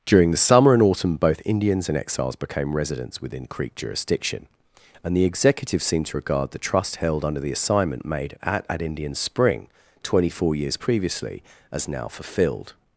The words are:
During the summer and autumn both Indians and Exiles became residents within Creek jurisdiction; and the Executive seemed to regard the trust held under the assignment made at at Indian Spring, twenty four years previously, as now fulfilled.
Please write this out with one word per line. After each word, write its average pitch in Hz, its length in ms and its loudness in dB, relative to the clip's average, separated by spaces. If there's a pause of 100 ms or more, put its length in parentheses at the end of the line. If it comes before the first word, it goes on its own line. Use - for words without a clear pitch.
During 87 260 6
the 85 60 0
summer 127 360 6
and 117 80 6
autumn 95 340 4
both 78 300 2
Indians 101 420 0
and 76 100 -2
Exiles 64 380 -4
became 73 400 -4
residents 71 460 -4
within 64 260 -10
Creek - 280 -8
jurisdiction; - 720 -4 (560)
and 87 120 -2
the 90 100 6
Executive 98 580 2
seemed 80 240 0
to - 100 -6
regard 69 360 -2
the - 80 -12
trust - 380 -2
held 78 280 -2
under 73 160 -2
the 71 100 -4
assignment 85 540 0
made 71 360 -6
at - 280 -4
at 82 140 -4
Indian 76 320 -4
Spring, 80 540 0 (340)
twenty 87 260 2
four 82 240 0
years 71 240 -2
previously, 85 640 -4 (300)
as 71 160 -6
now 64 200 -6
fulfilled. 67 680 -2 (200)